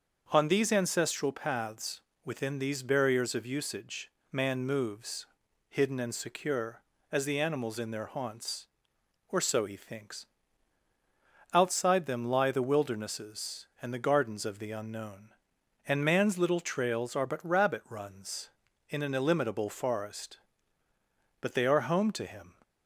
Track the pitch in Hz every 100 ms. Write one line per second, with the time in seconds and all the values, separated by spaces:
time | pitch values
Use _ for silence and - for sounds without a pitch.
0 | _ _ _ 151 151 196 220 208 180 -
1 | 156 - 139 135 151 123 110 110 - -
2 | _ _ 139 113 139 139 135 139 127 139
3 | 135 127 120 120 113 139 143 101 95 -
4 | - _ _ 135 135 131 127 139 117 104
5 | - - - _ _ _ _ - 135 131
6 | 120 113 120 - 151 131 113 - _ _
7 | _ 147 135 143 156 147 113 110 113 110
8 | 107 147 123 113 - - - _ _ _
9 | _ _ _ 185 - 127 104 98 - 113
10 | 107 - - _ _ _ _ _ _ _
11 | _ _ _ _ _ 175 185 - 185 185
12 | 147 123 120 131 135 131 127 143 135 110
13 | 107 - 107 110 - - - _ 120 123
14 | 127 143 117 104 110 101 107 110 110 113
15 | 107 98 107 _ _ _ _ _ - 143
16 | 151 175 208 180 170 175 - - 123 117
17 | 123 147 131 156 165 180 202 113 - 110
18 | 101 98 98 - - _ _ _ _ 147
19 | 143 135 139 170 113 104 104 - 131 113
20 | 104 - - - _ _ _ _ _ _
21 | _ _ _ _ 123 - 123 147 123 175
22 | 214 - 90 104 90 _ _ _